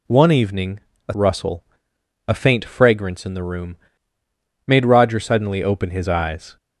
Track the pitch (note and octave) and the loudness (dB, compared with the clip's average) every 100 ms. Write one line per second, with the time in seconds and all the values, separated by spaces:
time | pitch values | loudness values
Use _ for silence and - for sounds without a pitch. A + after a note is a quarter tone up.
0 | _ A#2+ E3 D3 G#2 G2 F#2 G2 _ _ | _ 2 4 2 0 -4 -8 -10 _ _
1 | - G2+ G2 F#2 F#2 F2 _ _ _ _ | -10 0 0 0 -8 -10 _ _ _ _
2 | _ _ - A2 C#3 A#2+ - - B2 G#2 | _ _ -6 -2 0 0 -4 4 4 4
3 | G2 F2+ G2 F#2 F2+ F2+ F2+ F2 _ _ | -4 -8 -10 -8 -8 -8 -10 -14 _ _
4 | _ _ _ _ _ _ - C3+ B2 A#2+ | _ _ _ _ _ _ 0 2 4 4
5 | A#2+ A2 - A2+ G#2 G2 G2+ G2+ F#2 F#2 | 4 0 -2 -2 -2 -2 -2 -2 -4 -4
6 | F2 E2+ D#2+ D2+ - _ _ _ | -2 -2 -4 -8 -14 _ _ _